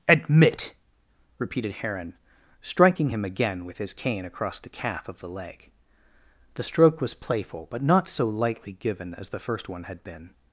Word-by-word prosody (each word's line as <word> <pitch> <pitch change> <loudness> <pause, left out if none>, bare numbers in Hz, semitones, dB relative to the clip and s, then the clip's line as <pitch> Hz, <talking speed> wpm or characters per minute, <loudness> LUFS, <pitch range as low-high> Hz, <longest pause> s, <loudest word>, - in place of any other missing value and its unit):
Admit! 160 -1 +6 0.6
repeated 110 -6 -5
Heron, 95 -6 -7 0.4
striking 180 -6 +4
him 110 -4 -4
again 95 -1 -2
with 90 - -14
his 100 -2 -3
cane 110 -8 -4
across 90 - -6
the - - -17
calf - - -6
of - - -12
the 90 - -12
leg. 90 -1 -13 0.8
The - - -6
stroke 160 -1 +5
was 125 -2 -1
playful 80 -1 -6
but 120 +3 -7
not 185 +5 +4
so 120 -10 +4
lightly 110 -2 -3
given 90 -4 -6
as - - -9
the - - -8
first - - -6
one 90 -2 -10
had 90 -1 -13
been. 85 -1 -15
105 Hz, 170 wpm, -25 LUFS, 90-135 Hz, 0.8 s, Admit